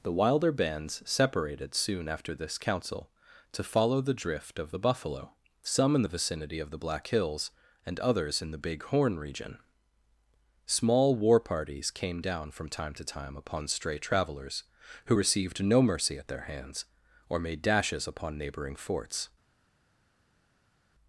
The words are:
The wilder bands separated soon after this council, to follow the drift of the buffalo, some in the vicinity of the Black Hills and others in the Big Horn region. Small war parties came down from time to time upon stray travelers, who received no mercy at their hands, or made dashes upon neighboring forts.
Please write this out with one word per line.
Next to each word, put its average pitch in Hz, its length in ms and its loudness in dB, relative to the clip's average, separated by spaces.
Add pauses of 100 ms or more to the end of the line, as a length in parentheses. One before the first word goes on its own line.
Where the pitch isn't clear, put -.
The 98 80 -2
wilder 131 400 4
bands 78 540 -2
separated 73 680 0
soon 90 320 -2
after 80 260 -4
this 78 240 -6
council, - 520 -4 (420)
to - 120 -6
follow 117 380 4
the 131 140 0
drift - 420 -6
of 78 160 -6
the 92 80 -6
buffalo, 95 540 -2 (280)
some 139 320 2
in 131 100 4
the 98 60 2
vicinity 80 520 -4
of 73 100 -6
the 80 80 -8
Black 78 300 -4
Hills 82 420 0 (340)
and 87 160 -6
others 95 420 0
in 78 100 -6
the 78 80 -8
Big 80 240 -4
Horn 131 340 4
region. 73 400 -10 (1080)
Small 127 480 4
war 110 240 8
parties 73 500 -4
came 87 320 -4
down 80 300 -4
from 78 180 -10
time 80 240 -6
to 69 120 -12
time 71 300 -10
upon 76 320 -8
stray 76 300 -4
travelers, 76 680 -2 (420)
who 117 100 6
received 98 500 2
no 117 180 8
mercy 87 360 2
at - 100 -14
their 67 140 -6
hands, 69 420 -8 (460)
or 85 80 0
made 82 240 -4
dashes 104 440 2
upon 78 300 -6
neighboring 71 400 -6
forts. - 540 -6 (1800)